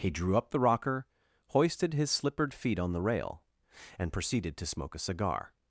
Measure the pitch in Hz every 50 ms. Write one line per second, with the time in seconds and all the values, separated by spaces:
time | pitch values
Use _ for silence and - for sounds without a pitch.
0 | - 92 76 80 87 92 95 113 - _ - 139 127 120 113 117 - 139 131 131
1 | 127 _ _ _ _ _ _ _ _ _ - - 170 170 - - 185 170 156 143
2 | 151 143 - - - 139 - - 147 139 - - - 127 104 87 90 90 87 85
3 | 90 110 117 87 52 - - - _ _ _ _ _ _ _ - - - - -
4 | 90 82 - 95 85 - - 117 82 82 71 - 92 85 - - 69 69 - 80
5 | - - 92 82 104 92 65 50 - - _ _ _ _